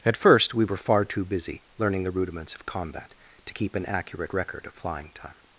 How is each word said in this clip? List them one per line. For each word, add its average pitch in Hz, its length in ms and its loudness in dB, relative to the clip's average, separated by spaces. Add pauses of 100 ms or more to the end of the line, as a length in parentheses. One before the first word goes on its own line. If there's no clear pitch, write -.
At 113 140 4
first 139 380 6
we 113 100 4
were 98 120 -4
far 104 280 4
too - 180 -4
busy 92 380 -6 (160)
learning 98 260 0
the 92 80 -2
rudiments 85 440 -4
of - 100 -18
combat - 480 -8 (320)
to - 80 -8
keep 104 220 -2
an 92 100 0
accurate 87 480 -4
record - 340 -4
of - 80 -14
flying 78 400 -8
time. - 260 -18 (180)